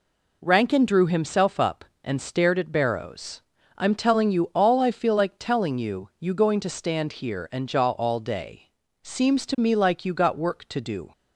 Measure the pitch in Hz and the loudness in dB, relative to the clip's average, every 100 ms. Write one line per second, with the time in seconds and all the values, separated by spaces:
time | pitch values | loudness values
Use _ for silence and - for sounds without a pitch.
0 | _ _ _ _ 170 185 240 285 254 196 | _ _ _ _ 4 4 4 2 4 4
1 | 175 170 156 196 190 - 113 - - _ | 4 0 0 2 0 2 -2 -2 -20 _
2 | - 139 - - 175 180 160 160 131 92 | -6 -4 -2 0 2 2 -2 0 0 -2
3 | 82 - - - _ _ _ - 196 208 | -6 -14 -16 -16 _ _ _ -4 -2 0
4 | 226 220 214 180 165 180 208 254 254 - | 2 2 2 0 0 2 4 4 0 0
5 | 226 208 196 _ - 240 175 127 110 92 | 0 2 0 _ -2 -2 0 -2 -4 -6
6 | 98 _ 170 180 214 208 190 - 175 160 | -10 _ -6 0 2 2 -4 -6 -4 -2
7 | 156 - 127 95 82 131 131 143 127 - | -4 -6 -6 -6 -6 -8 -2 0 0 0
8 | 117 117 110 98 62 55 _ _ _ _ | -2 -2 -4 -6 -8 -16 _ _ _ _
9 | - - 262 277 - 247 226 214 190 175 | -16 -2 0 0 -2 -2 0 2 2 0
10 | 185 175 175 - 170 - - 139 113 101 | -6 0 0 0 -6 -6 -8 -8 -6 -8
11 | 78 _ _ | -10 _ _